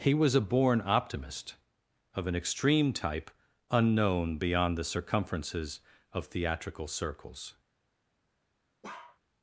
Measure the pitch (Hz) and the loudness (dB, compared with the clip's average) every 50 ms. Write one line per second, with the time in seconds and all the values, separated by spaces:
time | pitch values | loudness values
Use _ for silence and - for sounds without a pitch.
0 | - 139 143 151 156 139 120 135 107 92 120 131 135 127 123 113 98 95 104 120 | 4 2 4 4 4 4 4 2 2 4 2 4 4 4 4 2 2 2 2 2
1 | - - - 73 69 67 67 - - - - _ _ _ _ _ _ _ _ _ | 2 -2 -8 -8 -8 -10 -12 -12 -14 -14 -18 _ _ _ _ _ _ _ _ _
2 | _ _ _ 98 87 90 87 87 85 - - - - 139 151 151 147 139 113 - | _ _ _ -4 -2 -2 -2 -2 -2 -4 -4 0 2 2 4 4 2 2 0 -2
3 | - 80 76 76 - - _ _ _ _ _ _ _ _ - 120 113 113 110 110 | -4 -2 -4 -4 -8 -10 _ _ _ _ _ _ _ _ 2 4 4 4 4 4
4 | 107 98 92 90 85 82 80 76 92 87 87 87 90 87 85 80 82 - - 90 | 4 4 2 2 0 0 -2 -2 0 0 2 2 2 2 0 -2 -4 -2 -4 -4
5 | 85 - - 107 92 - - 82 73 - - 85 80 76 - - _ _ - _ | -2 0 -2 -2 0 -2 -6 -6 -6 -6 -6 -6 -6 -6 -10 -14 _ _ -20 _
6 | _ _ - 90 82 - - 92 85 82 82 80 - 95 - - 80 76 - - | _ _ -6 -6 -6 -4 -6 -4 -2 -2 -2 -4 -6 -12 -10 -10 -10 -8 -6 -6
7 | 90 78 69 - - - - - - - - _ _ _ _ _ _ _ _ _ | -6 -6 -6 -10 -14 -18 -16 -14 -16 -16 -18 _ _ _ _ _ _ _ _ _
8 | _ _ _ _ _ _ _ _ _ _ _ _ _ _ _ _ - - - - | _ _ _ _ _ _ _ _ _ _ _ _ _ _ _ _ -16 -16 -16 -16
9 | - - _ _ _ _ _ _ | -18 -20 _ _ _ _ _ _